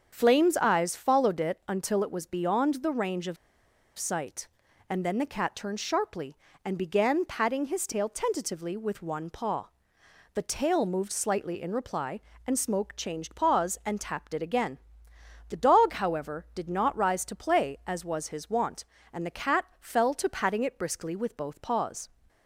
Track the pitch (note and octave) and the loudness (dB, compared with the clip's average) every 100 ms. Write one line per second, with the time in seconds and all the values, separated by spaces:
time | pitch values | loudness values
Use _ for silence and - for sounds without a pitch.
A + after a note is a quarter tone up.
0 | _ - A#3 C4+ F4 D#4 A#3 F3 F3 - | _ 4 6 8 6 4 4 4 2 -2
1 | - C4+ A#3+ E3 D#3+ F#3+ - F#3+ - G#3 | 4 6 4 2 -2 -2 -4 -4 0 0
2 | G3+ F3+ E3 F3+ F3 G#3+ C#4+ C4+ D#4 B3+ | 0 -4 -4 -2 2 2 2 2 -2 0
3 | G3 F3+ F3 E3+ _ _ _ _ _ - | -2 -2 -4 -10 _ _ _ _ _ -10
4 | - F3 C#3+ - - _ _ _ _ F#3 | -4 -2 -4 -10 -16 _ _ _ _ -2
5 | F3 G#3 C#4+ - F3+ - G3+ G#3 - E4 | 0 -2 -2 -2 -4 -4 -8 -6 0 0
6 | G#4+ F#3 C3+ - _ _ - F#3 F3+ G3+ | 0 -6 -10 -12 _ _ -6 -4 0 2
7 | A3 D4+ F4+ - A3+ C4+ C#4 F4+ - G#3+ | 4 2 0 0 0 0 -2 -2 -2 -2
8 | G#3+ - B4 F#4+ G3+ E3+ E3+ G#3 A3 G3+ | -2 0 0 0 -4 -6 -6 -4 -4 -4
9 | E3+ D#3 E3 - A3 D#3 F#2 _ _ _ | -6 -6 -6 -4 -2 -2 -4 _ _ _
10 | - - _ - - - D4+ F4+ G3 F#3 | -20 -20 _ -6 -6 -2 2 2 2 0
11 | G3 - A3 G3+ E3+ E3+ E3+ A3+ C4 F3 | -2 -2 0 0 -2 -6 -4 -4 -4 -6
12 | C3 F#3+ - - - C4 - G3 G#3 - | -4 -8 -14 -12 -2 -2 0 0 -2 -6
13 | G3 D#3+ D#3+ - D#4+ A#3 F3 - - G#3 | -6 -6 -8 0 2 4 2 -4 -4 -6
14 | - D#3 - D#3 D#3+ A#3+ F#3+ C3+ - - | -4 -8 -6 -6 -2 0 -2 -6 -18 -20
15 | - - - - - E3+ C4+ F#4+ A4+ - | -20 -20 -20 -20 -12 0 6 8 6 2
16 | F#3+ D#3+ D3 D3+ - - E3+ F3+ A#3+ - | 0 0 -4 -10 -8 -10 -4 0 0 2
17 | F#3+ F#3 - G#3 - E4+ C#3+ C#3 - F3 | 2 2 -4 -6 2 2 2 -6 -6 -6
18 | E3+ D#3 D3+ D3+ - A3+ F#3 - - _ | -2 -4 -4 -10 -4 -2 -2 -4 -18 _
19 | - E3+ E3+ - - D#4+ - _ - A#3+ | -14 -8 -8 -4 0 0 0 _ -2 2
20 | A#3+ C#4+ C#4+ - G3 G#3 C4 _ E3+ - | 2 2 -4 0 0 0 -2 _ -6 -4
21 | E3 F#3 A#3 - C#3+ - - A#3 C3+ - | -6 -4 -6 -4 -8 -8 -2 -2 -2 -6
22 | - _ _ _ | -16 _ _ _